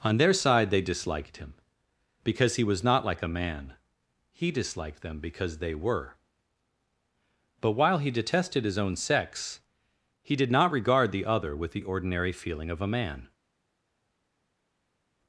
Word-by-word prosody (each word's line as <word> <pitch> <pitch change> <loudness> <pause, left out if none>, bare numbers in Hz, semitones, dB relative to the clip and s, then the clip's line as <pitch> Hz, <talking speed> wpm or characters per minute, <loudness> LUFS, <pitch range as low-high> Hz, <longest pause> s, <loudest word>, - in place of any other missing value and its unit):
On 110 0 +3
their 170 +8 +7
side 120 - +5
they 95 - +4
disliked 90 -1 -5
him - - -15 0.7
because 115 +1 +2
he 120 - +2
was 100 -4 0
not 125 +2 +4
like 85 - -2
a 85 -1 -4
man: 75 -6 -6 0.6
he 170 - -2
disliked 80 - -5
them 80 -3 -9
because 85 +1 -6
they 80 -2 -4
were. 75 - -3 1.4
But 110 -1 +2
while 155 - +4
he 145 -1 -1
detested 140 +4 0
his 105 0 -1
own 95 -3 -1
sex, - - -1 0.6
he 145 - -1
did 135 -2 +2
not 175 +8 +5
regard 130 -3 +4
the 95 -1 -3
other 110 -10 -1
with 85 +2 -6
the 100 - -6
ordinary 90 -2 -2
feeling 85 -2 -8
of 85 - -6
a 100 - -2
man. 95 - -4
100 Hz, 155 wpm, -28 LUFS, 85-125 Hz, 1.4 s, their